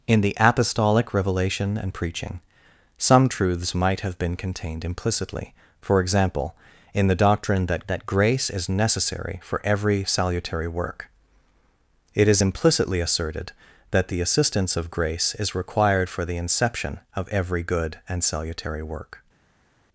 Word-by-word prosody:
In 110 -2 +5
the 100 0 0
Apostolic 115 -1 +3
revelation 100 +1 -1
and 95 -3 -6
preaching 90 0 -7 0.6
some 130 0 +7
truths 90 -4 -1
might 95 +2 0
have 95 -4 -6
been 90 -1 -3
contained 90 -3 -8
implicitly, 95 +6 -3 0.2
for 100 -1 +2
example, 95 0 0 0.4
in 100 -1 +2
the 95 - +3
doctrine 100 -1 +2
that 85 -2 -4
that - - -6
grace 115 +7 +2
is 95 -2 -5
necessary 95 -1 0
for - - -5
every 105 -1 +1
salutary 90 -3 -1
work, 85 +1 -7 1.1
it 105 0 +4
is 100 -1 +6
implicitly 95 - +2
asserted 85 -1 -1 0.4
that 95 -1 +1
the 90 -2 -3
assistance 95 -2 +2
of 85 0 -5
grace 85 +4 0
is 105 -4 -2
required 95 0 +1
for 90 - -5
the 90 0 -6
inception 85 +1 0 0.2
of 95 -1 -6
every 90 -4 -2
good 80 -2 -3
and 90 -1 -4
salutary 80 -1 -2
work. 80 0 -12
95 Hz, 140 wpm, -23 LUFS, 85-100 Hz, 1.1 s, some